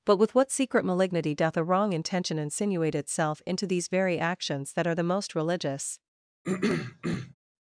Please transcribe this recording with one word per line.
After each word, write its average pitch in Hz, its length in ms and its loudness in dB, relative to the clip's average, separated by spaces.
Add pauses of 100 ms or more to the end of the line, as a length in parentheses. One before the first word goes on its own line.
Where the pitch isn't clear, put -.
But 208 140 4
with 214 160 4
what 269 160 4
secret 247 340 2
malignity 180 520 0
doth 160 220 0
a 165 60 0
wrong 190 300 2
intention 165 460 -2
insinuate 160 560 0
itself 151 500 -2
into 185 220 -2
these 175 200 0
very 185 300 2
actions 156 560 -4
that 170 140 0
are 170 80 0
the 170 80 0
most 180 320 -2
religious! 160 680 -2 (1600)